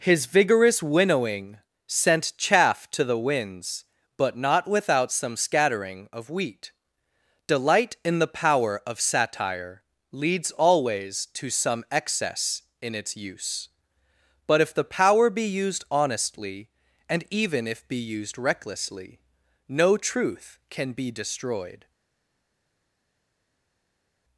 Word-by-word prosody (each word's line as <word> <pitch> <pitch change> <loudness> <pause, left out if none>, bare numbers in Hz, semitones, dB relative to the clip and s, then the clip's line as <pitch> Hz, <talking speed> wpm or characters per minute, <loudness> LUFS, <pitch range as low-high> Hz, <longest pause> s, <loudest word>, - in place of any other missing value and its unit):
His 175 -7 +4
vigorous 225 - +6
winnowing 125 - +1 0.3
sent 165 -3 +3
chaff - - +4
to - - 0
the 125 -4 -1
winds, 115 -9 -4 0.3
but - - 0
not 135 +9 +1
without 160 -11 +1
some 125 -2 -2
scattering 100 -11 0
of 115 +4 -13
wheat. 180 - -6 0.7
Delight 160 - +2
in 170 0 0
the 160 - +3
power 140 -10 +1
of 120 -3 -8
satire 90 -2 -1 0.3
leads 160 +6 -1
always 125 - +1
to 135 -3 -9
some 115 0 0
excess - - -1 0.2
in 115 -2 -7
its 105 -1 -6
use. 100 -3 -7 0.8
But 155 - +5
if 160 0 +2
the - - 0
power 205 +5 +5
be 225 +1 -3
used 195 -2 -3
honestly 110 -7 -2 0.4
and 170 +1 -1
even 210 - -1
if 115 0 -8
be 125 -2 -5
used 105 -2 -8
recklessly - - -5 0.5
no 170 +9 +4
truth 245 +4 -4
can 135 -4 -5
be 130 -1 -6
destroyed. 115 -2 -7
135 Hz, 115 wpm, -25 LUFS, 110-170 Hz, 0.8 s, vigorous